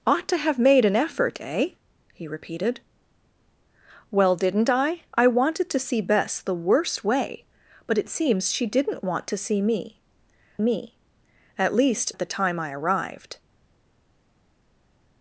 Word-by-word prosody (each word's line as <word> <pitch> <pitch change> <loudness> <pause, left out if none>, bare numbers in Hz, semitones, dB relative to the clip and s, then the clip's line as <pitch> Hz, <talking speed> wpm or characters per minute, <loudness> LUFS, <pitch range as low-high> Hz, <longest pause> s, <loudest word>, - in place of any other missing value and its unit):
"Ought - - +2
to 360 - +2
have 305 -3 0
made 260 0 +7
an 205 -1 +3
effort 325 - 0
eh?" - - -2 0.4
he 165 - -12
repeated. 165 +9 -5 1.3
"Well, 195 -3 +4
didn't 200 +6 +1
I? 285 +7 +1
I 240 +1 +6
wanted 295 +9 +1
to 270 - 0
see 255 -3 -2
Bess 210 +1 0
the 190 - -3
worst 180 - +1
way, - - -1 0.4
but - - 0
it - - -1
seems 225 - +1
she 245 - 0
didn't 250 0 -1
want 180 -3 -4
to 210 - -3
see 200 +1 -1
me 225 +1 -2 0.6
me 235 +1 -2 0.6
at 190 -2 +1
least 245 0 +2
at - - -17
the 180 - -3
time 185 -1 -1
I 155 -3 -5
arrived. 185 - -3
220 Hz, 145 wpm, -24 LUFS, 190-265 Hz, 1.3 s, made